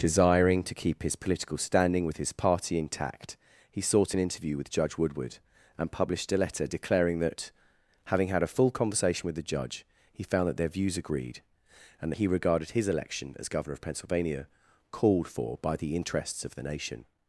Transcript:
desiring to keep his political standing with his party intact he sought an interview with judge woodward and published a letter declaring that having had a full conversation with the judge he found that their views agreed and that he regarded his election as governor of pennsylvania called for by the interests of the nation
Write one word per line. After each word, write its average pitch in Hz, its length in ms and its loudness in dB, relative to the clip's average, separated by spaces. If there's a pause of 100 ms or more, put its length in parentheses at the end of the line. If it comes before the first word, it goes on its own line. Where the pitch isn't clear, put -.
desiring 90 600 6
to - 100 -8
keep - 300 -2
his 78 120 0
political - 440 -2
standing 90 460 4
with 78 120 -2
his - 160 -4
party 87 460 2
intact - 580 -6 (320)
he - 120 -6
sought 101 340 4
an 95 60 2
interview 85 360 -2
with 69 140 -6
judge 78 260 0
woodward 71 440 -2 (380)
and 82 140 -4
published 87 400 -2
a 95 60 2
letter 85 280 0
declaring 85 540 0
that - 320 -4 (540)
having 95 240 2
had 90 120 2
a 82 60 2
full 131 240 2
conversation 95 560 0
with 80 80 -4
the 82 60 -4
judge 67 440 -6 (240)
he - 140 -10
found 90 240 0
that 82 80 -2
their 85 140 -2
views 95 260 -2
agreed 67 460 -6 (580)
and 80 140 -4
that 78 100 -4
he 104 80 2
regarded 85 440 2
his 107 180 0
election 69 500 -4
as - 80 -12
governor 73 280 -4
of - 60 -14
pennsylvania 80 680 -4 (420)
called 95 380 4
for 60 320 -6
by 80 160 -2
the 76 180 -4
interests - 480 -4
of - 140 -12
the 64 60 -10
nation 69 420 -8 (240)